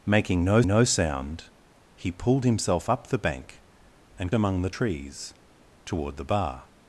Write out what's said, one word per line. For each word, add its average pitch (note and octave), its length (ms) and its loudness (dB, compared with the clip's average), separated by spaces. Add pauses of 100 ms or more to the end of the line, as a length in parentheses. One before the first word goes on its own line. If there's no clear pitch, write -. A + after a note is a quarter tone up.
Making G#2 380 2
no G#2 220 6
no G#2+ 200 4
sound, D2+ 640 -2 (480)
he - 160 -6
pulled B2+ 320 0
himself G#2+ 440 0
up - 200 -2
the B2 100 -2
bank C2+ 420 -6 (560)
and F#2 160 -4
among G2 300 2
the F#2+ 80 -2
trees D#2 680 -6 (500)
toward D2 320 -6
the D#2 80 -10
bar. D#2 460 -4 (200)